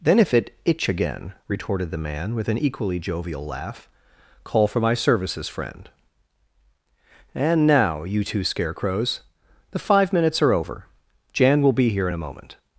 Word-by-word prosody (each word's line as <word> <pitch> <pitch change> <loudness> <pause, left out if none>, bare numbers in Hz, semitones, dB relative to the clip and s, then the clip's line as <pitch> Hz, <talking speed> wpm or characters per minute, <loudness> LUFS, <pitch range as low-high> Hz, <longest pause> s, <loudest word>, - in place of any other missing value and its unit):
"Then 165 +7 +5
if 210 - +5
it 120 - +2
itch 165 -1 +1
again," 95 0 -3
retorted 95 -4 -4
the - - -5
man 80 +6 -5
with 110 -2 -3
an 110 - +1
equally 115 -10 -2
jovial 85 -4 -6
laugh, 75 - -9 0.6
"call 105 -1 +3
for 110 +4 -2
my 115 +1 +2
services, 115 -5 0
friend. - - -10 1.4
And 155 +2 +3
now, 110 - +4
you 105 +4 -2
two 100 -1 -3
scarecrows! 95 +6 -2 0.5
the - - -5
five 200 -2 +4
minutes 160 -3 +2
are - - +5
over. - - -4 0.5
Jan 140 +3 +5
will 140 -1 +6
be 125 -1 +3
here 100 -4 -1
in 90 - -2
a 85 -2 -6
moment." 70 -2 -13
105 Hz, 165 wpm, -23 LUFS, 90-135 Hz, 1.4 s, will